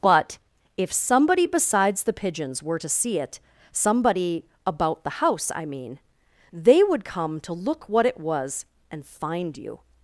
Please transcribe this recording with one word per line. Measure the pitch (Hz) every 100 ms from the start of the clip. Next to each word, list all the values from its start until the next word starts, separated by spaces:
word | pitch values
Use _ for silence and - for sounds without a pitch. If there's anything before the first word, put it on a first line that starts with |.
'But | 196 165 - - _ _ _ -
if | 185
somebody | - - 254 311 370
besides | 349 339 - 202 196 196
the | -
pigeons | - 196 151 139 131
were | 151 165
to | 160
see | - 240 180
it | 135 - _ _ _
somebody | - 208 233 240 185 175 165 - _
about | - 156 160 -
the | 143 -
house, | 330 185 -
I | -
mean | 160 139 123 139 _ _ _ _ _
they | 170 170 311
would | 403 294
come | - 185 160 156
to | -
look | 170 202 311 -
what | 220
it | 240 -
was | 156 151 135 - - _ _
and | 156
find | 139 - - 170 175 139
you.' | 104 107 _ _